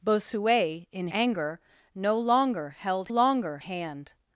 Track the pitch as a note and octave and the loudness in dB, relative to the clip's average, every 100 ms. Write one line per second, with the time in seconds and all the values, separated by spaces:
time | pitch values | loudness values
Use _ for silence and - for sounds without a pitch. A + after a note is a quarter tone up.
0 | - G#3+ - G#3+ G#3+ A#3+ E3 D#3+ F3 F#3+ | 2 0 0 -2 2 4 2 -4 -10 -6
1 | F3+ G#3 B3 G3 D3+ E3 _ _ _ F#3+ | -4 0 0 0 -4 -6 _ _ _ -4
2 | G3+ A3 A#3 B3 C4+ G3+ D3 C#3+ G3+ F#3+ | 0 0 2 4 4 0 -6 -6 -2 -2
3 | F#3+ A#3 B3+ C4+ F3+ D3 - F3+ E3 C#3+ | 0 2 4 2 -2 -6 -8 -6 -6 -8
4 | C#3+ _ _ | -14 _ _